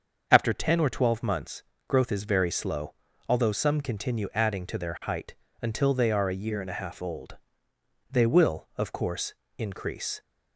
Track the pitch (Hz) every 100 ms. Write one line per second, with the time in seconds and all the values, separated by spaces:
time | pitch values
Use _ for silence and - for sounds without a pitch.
0 | _ _ _ 123 - 110 - 170 147 -
1 | 120 117 113 85 - - _ _ _ 135
2 | 123 101 104 98 90 - 95 76 76 _
3 | _ _ - 120 113 104 147 151 143 107
4 | - 117 101 - 110 98 90 101 85 82
5 | - 87 - - _ _ 117 107 139 127
6 | 117 104 98 95 107 104 95 90 90 -
7 | 90 78 65 - _ _ _ _ _ _
8 | _ 127 117 156 135 78 - - 107 -
9 | 98 87 - - _ - 107 92 90 67
10 | - - _ _ _